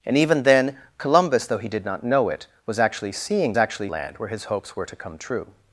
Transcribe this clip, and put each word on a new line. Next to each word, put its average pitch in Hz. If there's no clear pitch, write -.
And 123
even 156
then, 135
Columbus, 147
though 117
he 110
did 101
not 98
know 120
it, -
was 110
actually 107
seeing 165
actually 110
land 76
where 104
his 110
hopes -
were 90
to -
come 80
true. -